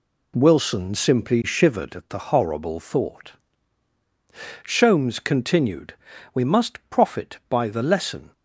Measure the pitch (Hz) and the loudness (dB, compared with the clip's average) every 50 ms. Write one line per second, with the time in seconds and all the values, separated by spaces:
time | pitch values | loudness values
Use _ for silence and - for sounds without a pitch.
0 | _ _ _ _ _ _ - 123 131 165 165 139 - - - 101 90 92 104 - | _ _ _ _ _ _ -2 4 4 6 6 4 2 -2 -4 -6 -6 -6 -6 -2
1 | - - 135 117 101 - 123 117 110 - - - 185 160 113 107 - - - 90 | 0 2 2 2 2 0 -2 0 0 -2 0 2 2 2 2 -2 -8 -8 -12 -16
2 | _ _ - 98 - - - 135 101 82 76 76 78 85 82 82 - - - 143 | _ _ -12 -12 -4 0 0 0 2 0 -4 -6 -6 -6 -8 -8 -10 -4 -2 -2
3 | 104 - - - - - - _ _ _ _ _ _ _ _ _ _ _ _ _ | -2 -2 -8 -14 -20 -20 -20 _ _ _ _ _ _ _ _ _ _ _ _ _
4 | _ _ _ _ _ _ _ - - - - - - - - - 240 233 202 151 | _ _ _ _ _ _ _ -18 -18 -18 -18 -18 -10 -6 2 4 4 4 4 4
5 | 131 123 110 - _ - 156 131 120 - - 175 139 107 87 67 - - - _ | 2 -2 -4 -4 _ -2 -2 0 0 2 2 2 2 0 -2 -6 -12 -18 -20 _
6 | _ - - - - - _ 131 123 131 180 240 233 - _ - _ _ - - | _ -20 -20 -20 -20 -6 _ -2 0 2 2 2 0 0 _ -16 _ _ 2 2
7 | 226 - - - - _ - - _ _ 123 120 120 110 104 117 120 156 196 180 | 2 2 0 -10 -10 _ -16 -20 _ _ -2 -2 0 -2 -2 -2 0 0 0 0
8 | - - - 71 71 71 _ _ | 0 -6 -10 -12 -16 -18 _ _